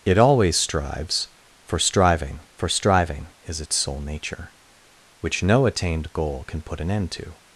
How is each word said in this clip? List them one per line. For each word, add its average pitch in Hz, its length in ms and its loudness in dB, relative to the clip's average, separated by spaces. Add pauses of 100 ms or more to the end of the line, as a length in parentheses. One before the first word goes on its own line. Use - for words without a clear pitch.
It 95 140 4
always 113 400 6
strives, 71 680 -4 (400)
for 87 100 -2
striving 80 640 2 (180)
for 90 100 -4
striving 82 600 0 (180)
is 78 140 -8
its 78 160 -6
sole 71 260 -4
nature, 76 520 -10 (680)
which 82 220 -4
no 117 220 4
attained 82 480 -2
goal 73 340 -4
can 78 140 -8
put - 180 -10
an 80 100 -4
end 98 220 -2
to. - 220 -12 (220)